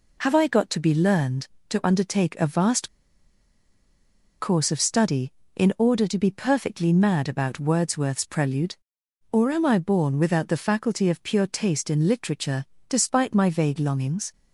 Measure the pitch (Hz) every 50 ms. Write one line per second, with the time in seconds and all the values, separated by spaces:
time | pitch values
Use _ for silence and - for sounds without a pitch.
0 | _ _ _ _ - 269 262 311 320 302 - 214 - - - 170 151 160 151 156
1 | 170 196 202 170 139 131 127 135 - - - - _ _ - 202 - 180 185 185
2 | 190 - - 202 185 165 - - 165 147 - 170 180 220 247 - - - _ _
3 | _ _ _ _ _ _ _ _ _ _ _ _ _ _ _ _ _ _ _ _
4 | _ _ _ _ _ _ _ _ - - 185 160 147 - 160 143 - - - 233
5 | 220 - 151 131 127 139 _ - - _ _ - - 196 - - 226 240 247 220
6 | 220 185 - 185 202 190 190 - - 240 277 262 - - - - 170 170 170 180
7 | 202 208 190 151 135 143 139 143 135 131 120 - 147 147 160 170 170 165 - 151
8 | 143 139 135 - - _ - 160 147 135 131 135 147 - - _ _ _ _ _
9 | _ _ _ _ _ _ - 220 226 262 302 330 320 294 233 190 165 - 196 185
10 | 156 139 135 143 165 165 175 160 151 - 175 156 - - 208 220 - 240 202 -
11 | 202 180 170 - _ - - 208 196 190 - - - 202 156 - - - 156 151
12 | 156 180 247 - - - 151 _ - 143 135 131 139 _ - - - _ - 240
13 | - - - 254 262 247 - 202 190 185 160 170 160 147 139 151 147 147 139 135
14 | 131 131 156 202 - - _ _ _ _